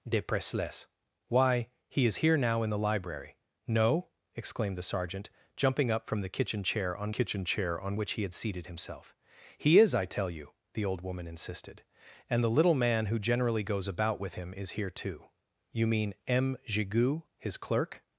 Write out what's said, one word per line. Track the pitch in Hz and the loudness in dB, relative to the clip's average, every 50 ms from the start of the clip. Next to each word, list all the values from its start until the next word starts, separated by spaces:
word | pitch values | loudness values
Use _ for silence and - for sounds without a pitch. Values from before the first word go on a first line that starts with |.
| _ | _
de | 113 104 107 | 0 -2 -2
Presles? | 92 - 110 98 - - - 104 87 78 - - - _ _ _ _ _ _ _ _ | 0 0 -2 0 0 0 0 -2 -2 -4 -6 -10 -12 _ _ _ _ _ _ _ _
Why, | _ 120 123 131 131 123 123 117 _ _ _ _ | _ 2 4 4 4 2 0 -2 _ _ _ _
he | _ - 143 127 | _ 0 2 2
is | 117 - | 2 2
here | - - 160 160 | 2 2 4 4
now | 147 127 117 117 113 113 | 4 2 2 2 0 0
in | 107 | 0
the | 107 104 107 | 0 0 0
library." | 107 107 104 87 90 78 71 69 - - _ _ _ _ _ _ | 0 0 0 -2 -6 -8 -8 -10 -14 -18 _ _ _ _ _ _
"No?" | - 113 113 110 113 135 175 175 _ _ _ _ _ _ | 0 2 4 4 4 2 0 -2 _ _ _ _ _ _
exclaimed | - - - - - 110 101 95 | -6 -4 -4 -2 0 -2 -2 -2
the | 90 90 - | -2 -2 -2
sergeant, | - 95 90 85 - 98 101 - _ _ _ _ _ | -2 -2 -2 -4 -6 -8 -8 -10 _ _ _ _ _
jumping | - - 135 127 - 135 120 | 0 2 2 2 2 0 2
up | 110 110 _ | 0 -2 _
from | - 113 104 | -2 -2 -2
the | 95 95 - | -2 -2 -2
kitchen | - 123 - - 104 95 | -2 -2 0 -2 -2 -2
chair | - - 107 95 92 90 | -2 -2 -2 -2 -2 -2
on | 104 104 107 101 | -4 -4 -4 -2
kitchen | - 117 - - 101 92 | -2 -2 -2 -2 -4 -2
chair | - - - 95 87 85 - | -2 -2 -2 0 -2 -2 -2
on | 95 98 101 | -4 -4 -2
which | 107 104 - | -2 -2 -4
he | - - | -2 -4
had | 104 90 85 | -4 -2 -2
seated | - - 110 90 90 85 | -4 -4 -4 -4 -6 -8
himself. | - 87 85 - - 82 71 - - _ _ _ _ - - - - - | -8 -6 -6 -4 -4 -6 -12 -12 -20 _ _ _ _ -20 -20 -20 -20 -20
"He | _ - 151 160 196 | _ 4 8 8 8
is, | 226 180 123 | 8 8 6
I | 104 92 | 2 2
tell | - - - 98 90 | 0 -2 -2 -2 -2
you," | 85 78 73 - _ _ _ _ _ | -4 -8 -10 -14 _ _ _ _ _
the | 113 104 | -2 -2
old | 98 95 87 | -2 -2 -2
woman | 90 92 92 90 85 | -4 -6 -6 -6 -6
insisted; | 82 85 82 - - 87 - - - - - _ _ _ _ - - - - _ _ | -8 -6 -6 -6 -6 -6 -8 -10 -12 -16 -18 _ _ _ _ -20 -20 -20 -20 _ _
"and | 123 120 117 | 0 2 2
the | 113 113 | 4 4
little | 135 165 180 156 | 4 6 6 4
man | 135 123 120 117 110 110 | 4 4 2 2 2 0
who | 101 117 110 | 0 -2 0
generally | 101 117 120 123 123 120 113 110 | 2 0 2 2 2 0 0 0
goes | 101 107 104 98 92 95 | 0 0 -2 -2 -2 -4
about | 87 87 107 110 107 - | -2 0 0 0 0 -2
with | 98 92 - | -6 -6 -6
him | 92 90 90 | -8 -8 -8
is | 90 98 98 - | -8 -6 -6 -6
here | - - 101 95 | -4 -4 -4 -4
too." | - - - 101 82 76 - _ _ _ _ _ _ _ _ _ | -6 -6 -6 -6 -8 -8 -14 _ _ _ _ _ _ _ _ _
"You | - 113 113 | -2 0 2
mean | 113 113 110 107 104 98 _ _ | 2 2 2 0 -2 -4 _ _
M. | - 123 127 131 135 131 - _ | 0 0 0 0 0 -4 -6 _
Gigou, | - 101 104 107 98 101 117 120 131 147 165 - _ _ _ | -4 -2 -2 -2 0 2 2 2 2 0 -4 -8 _ _ _
his | - 107 - | -6 -6 -6
clerk?" | - - - 120 113 160 - - - _ _ _ | -4 -4 -2 -2 -2 -2 -4 -8 -20 _ _ _